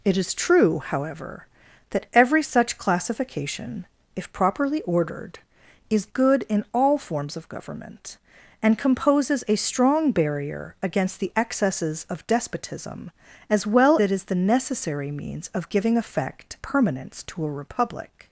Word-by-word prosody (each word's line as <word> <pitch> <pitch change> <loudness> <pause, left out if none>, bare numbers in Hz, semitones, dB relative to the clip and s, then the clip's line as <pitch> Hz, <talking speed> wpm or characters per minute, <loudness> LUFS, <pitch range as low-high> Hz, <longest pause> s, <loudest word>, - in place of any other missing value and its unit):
It 195 -2 +2
is 190 -1 0
true, 355 0 +4
however, - - -7 0.5
that - - -3
every 255 +6 +7
such 245 -5 +1
classification, 185 - -3 0.3
if 185 - -9
properly 280 +11 0
ordered, 170 -2 -3 0.5
is 215 -3 +1
good 265 -1 +3
in 210 -1 +1
all 275 +4 +4
forms 150 - -7
of 160 - -13
government, - - -13 0.5
and 220 0 +5
composes 280 0 +2
a 215 - +3
strong 270 +7 +3
barrier 145 - -3
against 190 0 -2
the 190 - -4
excesses 190 -8 -1
of 175 -3 -8
despotism, 230 +1 -4 0.4
as 210 -1 +1
well 255 +8 +6
it 200 -2 +3
is 195 -1 -2
the 190 - -3
necessary 185 - -1
means 145 +3 -9
of 185 - -5
giving 230 +3 +2
effect 230 - -5
permanence 215 - -1
to 165 -4 -7
a 150 - -4
republic. 145 - -5
210 Hz, 140 wpm, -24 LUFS, 175-250 Hz, 0.5 s, every